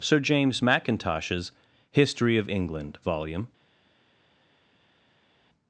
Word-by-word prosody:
Sir 155 - +5
James 135 -3 +2
Mackintosh's 100 - 0 0.4
History 135 -5 +3
of 105 -3 -1
England, 80 -6 -5
volume. 85 +4 -5
110 Hz, 75 wpm, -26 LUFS, 85-135 Hz, 0.4 s, Sir